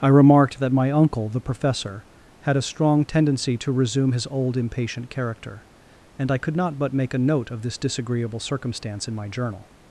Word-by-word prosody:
I 135 - +3
remarked 140 -1 +8
that 135 -1 0
my 130 0 +3
uncle, 145 -8 +3
the 125 +3 -4
Professor, 110 -6 -3 0.4
had 140 -1 +1
a - - +1
strong 150 +3 +2
tendency 140 -6 +1
to 140 - -3
resume 130 +1 +1
his 120 -2 -2
old 130 -2 -2
impatient 120 0 -4
character, 120 -7 -8 0.5
and 135 0 -2
I 135 - +2
could 160 +5 -4
not 175 -5 -2
but 140 -2 -2
make 135 -1 -1
a 135 - -1
note 130 -3 +1
of 120 -2 -9
this 120 -1 -6
disagreeable 120 -4 -4
circumstance 115 -5 -6
in 115 - -6
my 105 -1 -8
journal. 110 -2 -7
130 Hz, 195 wpm, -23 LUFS, 120-140 Hz, 0.5 s, remarked